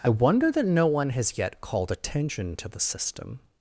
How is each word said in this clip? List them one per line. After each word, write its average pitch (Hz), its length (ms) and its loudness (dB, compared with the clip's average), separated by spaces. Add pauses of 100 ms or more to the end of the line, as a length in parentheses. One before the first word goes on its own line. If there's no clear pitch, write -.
I 127 60 4
wonder 151 420 4
that 285 160 0
no 170 200 4
one 143 240 2
has 123 320 -2
yet - 220 -4
called 92 300 -2
attention 101 680 -4
to - 120 -12
the 98 100 -14
system." - 600 -6 (220)